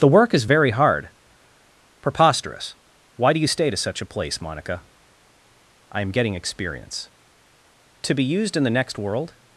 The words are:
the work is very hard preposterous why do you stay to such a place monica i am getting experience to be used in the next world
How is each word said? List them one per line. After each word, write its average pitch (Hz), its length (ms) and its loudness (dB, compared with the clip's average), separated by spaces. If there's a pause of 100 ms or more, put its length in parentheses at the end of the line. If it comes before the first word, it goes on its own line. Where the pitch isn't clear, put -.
the 147 60 8
work 214 260 6
is 131 120 2
very 139 260 4
hard 104 400 0 (880)
preposterous - 760 0 (420)
why 131 160 4
do 160 60 0
you 156 60 2
stay 147 280 0
to 95 40 -4
such - 240 -6
a 101 60 -8
place 80 340 -6
monica 80 440 -10 (1040)
i 104 120 -4
am 95 100 -4
getting 113 240 0
experience 78 720 -10 (960)
to 156 100 -2
be 135 80 0
used 180 340 -2
in 156 60 0
the 127 80 2
next 123 300 -2
world 110 340 -4 (220)